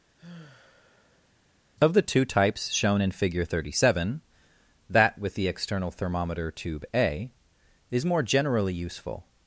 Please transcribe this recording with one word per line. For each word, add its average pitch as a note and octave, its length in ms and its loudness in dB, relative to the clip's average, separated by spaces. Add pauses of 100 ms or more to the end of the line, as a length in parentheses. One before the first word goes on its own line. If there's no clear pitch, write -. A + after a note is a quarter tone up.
(1800)
Of D#3+ 140 4
the G#3 80 6
two D#3+ 220 2
types - 480 2
shown G2+ 280 2
in F#2+ 120 2
figure F2 320 0
thirty D#2 400 -2
seven, G#2+ 400 2 (680)
that A2 260 4
with G2+ 200 -4
the G2 100 0
external F2+ 460 -4
thermometer F2 580 -4
tube D#2 420 -8
A, A2 380 -2 (600)
is B2 120 0
more E3+ 200 0
generally A#2 500 0
useful. E2+ 540 -8 (180)